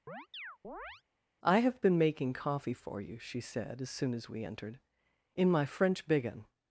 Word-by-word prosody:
"I 180 +6 +7
have 250 +1 +2
been 185 -4 +6
making 155 -5 +2
coffee 140 -3 -3
for 100 -4 -10
you," 115 +3 -12
she 120 0 -8
said, 120 +1 -7
as 130 - -6
soon 130 -4 -2
as 115 -1 -8
we 110 0 -7
entered, 110 +2 -10 0.6
"in 185 0 +5
my 150 -4 +3
French 185 +2 +1
biggin. 125 -7 0
135 Hz, 160 wpm, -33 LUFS, 120-170 Hz, 0.6 s, I